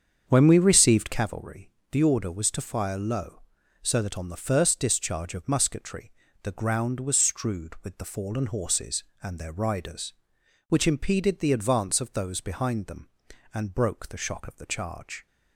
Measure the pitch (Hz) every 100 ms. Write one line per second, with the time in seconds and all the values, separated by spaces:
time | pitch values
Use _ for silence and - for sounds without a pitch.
0 | _ _ _ 127 151 170 190 185 - 110
1 | - - 110 - - - - _ _ 135
2 | 156 123 95 90 107 - - 120 98 98
3 | 104 117 85 - - _ _ _ - 123
4 | 104 - 90 82 - 135 170 - 120 -
5 | - 87 87 92 - 139 - - - 87
6 | - _ _ _ 104 95 110 113 117 127
7 | 135 135 - - 117 92 80 - 101 -
8 | 92 - 98 117 127 110 85 - - -
9 | - _ 104 85 80 82 110 101 85 82
10 | - _ _ _ _ _ _ 160 170 147
11 | - 196 196 180 151 127 104 123 95 -
12 | 123 - 92 92 98 - 127 113 90 76
13 | - _ _ - _ 113 107 107 117 -
14 | - - - - - - - - 90 78
15 | - - _ _ _